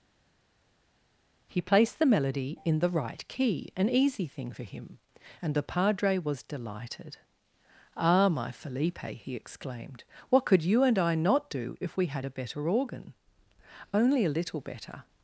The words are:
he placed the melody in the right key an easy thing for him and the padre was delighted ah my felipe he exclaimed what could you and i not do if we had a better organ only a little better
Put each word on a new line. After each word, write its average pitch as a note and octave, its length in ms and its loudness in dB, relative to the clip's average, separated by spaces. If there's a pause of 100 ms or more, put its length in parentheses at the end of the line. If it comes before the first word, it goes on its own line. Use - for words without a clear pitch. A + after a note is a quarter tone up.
(1500)
he F#3 120 -2
placed A3 360 4
the D#4+ 80 4
melody C#3 580 2
in D#3 140 2
the F3 140 2
right B2 360 -4
key B3 480 -2
an F#3+ 140 2
easy C4 380 2
thing A#2+ 240 -8
for A#2 140 -10
him A#2+ 340 -12 (420)
and D#3 140 -2
the D3 80 2
padre G3 560 0
was D3 240 -2
delighted A#2+ 760 -10 (800)
ah F3+ 320 4
my C3 220 -2
felipe C#3 560 -6
he A#2+ 300 -8
exclaimed B2 680 -12 (260)
what B3+ 160 4
could F3 200 4
you G#3 180 4
and B3 160 4
i E3+ 160 2
not F3+ 340 2
do A#2 320 -6
if - 160 -6
we F#3 120 0
had C3+ 180 -6
a C3+ 60 -6
better C#3 360 -6
organ F#3 460 -2 (800)
only B3 320 4
a D3+ 80 2
little D#3 280 -2
better - 420 -12 (220)